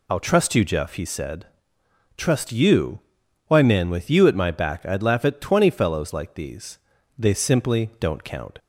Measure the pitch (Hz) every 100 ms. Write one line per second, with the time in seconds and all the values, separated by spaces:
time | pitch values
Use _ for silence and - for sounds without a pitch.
0 | _ 95 - 170 - 123 92 82 73 -
1 | 82 - 69 82 - _ _ _ _ _
2 | _ - - 151 - 113 185 127 64 101
3 | _ _ _ _ _ 156 131 101 87 87
4 | - 170 180 95 87 80 78 73 - 98
5 | 113 120 143 143 - 202 196 - 90 78
6 | 76 78 - - 71 62 - - _ _
7 | _ - 110 98 - 131 123 113 113 _
8 | 85 76 - 67 50 -